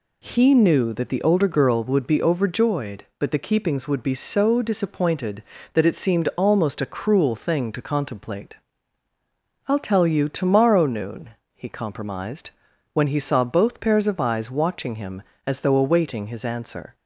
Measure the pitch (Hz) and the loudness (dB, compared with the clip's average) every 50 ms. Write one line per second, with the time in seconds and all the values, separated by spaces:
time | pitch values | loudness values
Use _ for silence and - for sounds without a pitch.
0 | _ _ _ _ - - - 233 247 269 277 254 214 185 156 135 120 113 110 - | _ _ _ _ -18 -4 0 4 4 6 6 6 6 6 4 4 2 0 -2 -4
1 | 123 - 135 - - 156 170 185 196 185 156 151 139 127 117 113 110 120 135 139 | -4 -4 -4 0 2 2 2 2 2 2 2 2 2 4 2 0 0 0 -2 -2
2 | 120 - 156 - - 165 175 175 196 185 170 - 233 233 202 147 113 101 101 98 | 0 0 0 2 2 0 2 2 0 -2 2 0 0 2 0 -2 -4 -6 -10 -12
3 | - _ _ _ 147 139 - 147 - - 214 214 214 170 143 131 - - 143 131 | -16 _ _ _ -4 -2 -2 -4 -2 0 -2 0 0 0 -2 -2 -2 -2 -4 -2
4 | - 135 131 - - - - 202 202 220 233 240 233 226 214 - 208 - - - | 0 -4 -4 -4 -6 -2 0 2 2 2 2 0 0 -2 -2 -4 -4 -8 -4 -2
5 | 180 170 165 - - 107 101 107 - _ - - - - _ 165 151 170 - - | 0 0 0 -2 -4 -8 -8 -8 -14 _ -20 -20 -20 -2 _ 2 2 2 0 0
6 | - 190 180 170 160 - - - 185 208 208 202 165 143 - - 139 - - - | 0 0 0 2 0 0 0 2 2 4 4 4 2 0 0 -4 -6 -6 -6 -4
7 | - 214 214 196 160 127 113 - - - 165 147 127 113 104 120 - - 147 143 | 0 2 4 4 4 2 0 -2 -2 -2 -2 -2 -2 -4 -6 -8 -6 -4 -2 -2
8 | 143 - 117 98 - - 104 101 - - - _ _ _ _ _ _ _ _ _ | -2 -4 -8 -12 -8 -10 -10 -10 -10 -14 -20 _ _ _ _ _ _ _ _ _
9 | _ _ _ _ _ _ _ _ _ _ _ _ _ - 277 285 - - 208 185 | _ _ _ _ _ _ _ _ _ _ _ _ _ -2 -2 -2 0 0 2 2
10 | 175 170 156 151 143 151 - - 185 185 190 214 233 233 220 185 160 139 117 107 | 4 4 2 2 0 0 -2 -2 0 2 4 4 6 6 4 4 2 2 0 -4
11 | 95 101 107 - 160 113 - _ _ _ _ _ - 113 - - 120 107 98 - | -6 -6 -10 -12 -14 -18 -20 _ _ _ _ _ -12 -12 -8 -6 -8 -8 -6 -8
12 | 107 104 98 92 92 104 120 - - - _ _ _ _ _ _ _ _ _ 151 | -8 -6 -6 -6 -6 -8 -8 -10 -14 -18 _ _ _ _ _ _ _ _ _ 0
13 | 147 143 143 147 - - 151 131 123 123 - 170 208 240 - - - 220 214 214 | 0 0 0 -4 -2 2 2 2 2 2 2 2 2 2 -2 -4 -2 0 0 2
14 | 202 208 190 - 139 120 113 110 110 117 127 143 156 175 175 - - 139 110 107 | 0 0 -2 -2 -2 -2 -2 -2 -4 -4 -2 -2 -2 -2 -2 -4 -8 -8 -6 -6
15 | 107 95 95 95 - _ _ _ _ 139 135 - - 139 135 135 135 135 165 175 | -8 -8 -8 -10 -12 _ _ _ _ -6 -6 -2 0 2 2 4 4 4 2 0
16 | 165 - - 110 104 104 117 110 - 120 117 120 113 - - 90 - - _ _ | 0 -2 -4 -6 -6 -6 -8 -6 -6 -6 -6 -6 -8 -8 -10 -12 -12 -12 _ _
17 | _ | _